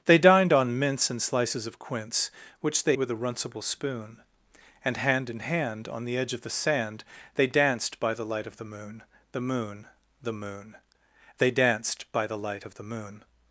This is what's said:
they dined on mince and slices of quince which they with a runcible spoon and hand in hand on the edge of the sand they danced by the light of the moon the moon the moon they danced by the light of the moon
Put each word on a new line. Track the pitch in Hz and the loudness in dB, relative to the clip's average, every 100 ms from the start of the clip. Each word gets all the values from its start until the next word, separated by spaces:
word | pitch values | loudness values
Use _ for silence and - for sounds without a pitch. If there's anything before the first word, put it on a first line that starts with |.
| - | 8
they | 165 | 8
dined | 180 190 185 | 10 8 6
on | 143 127 120 | 4 4 0
mince | 139 139 - | 0 0 -2
and | 120 | -2
slices | - 127 120 127 110 | -2 0 0 -2 -8
of | - | -12
quince | - 123 110 - - - - _ | -10 -8 -4 -2 -2 -8 -20 _
which | 156 - | -2 0
they | - | 4
with | 135 127 | 4 2
a | |
runcible | 113 123 120 123 110 | -2 -4 -4 -6 -6
spoon | - - 139 123 107 113 _ _ _ - - _ | -4 -4 -4 -6 -12 -18 _ _ _ -20 -20 _
and | 131 113 | -4 0
hand | 131 131 123 | 0 0 -2
in | 113 | -8
hand | 101 170 131 110 113 | -4 -4 -4 -6 -10
on | 113 | -8
the | 120 123 | -4 -4
edge | 123 | -4
of | 120 | -6
the | - | -4
sand | - - 143 110 107 - - - | -2 0 0 -2 -8 -18 -20 -6
they | - 135 | 0 2
danced | 147 143 120 - - | 4 2 2 -4 -2
by | 117 | -2
the | 110 | -2
light | 110 107 107 | -4 -4 -6
of | - | -12
the | |
moon | 110 104 104 110 - _ _ | -14 -12 -14 -16 -20 _ _
the | 131 | -6
moon | 127 127 107 101 107 _ _ _ | -2 -4 -4 -10 -20 _ _ _
the | 123 | -8
moon | 107 101 101 107 - _ _ _ _ - - | -6 -10 -12 -16 -20 _ _ _ _ -20 0
they | 127 | 2
danced | 127 127 110 120 - - | 6 4 4 -2 -6 -6
by | 117 107 | -4 -4
the | 107 | -6
light | 104 98 | -6 -8
of | 110 | -12
the | - | -14
moon | 107 117 104 104 _ _ _ | -10 -10 -12 -16 _ _ _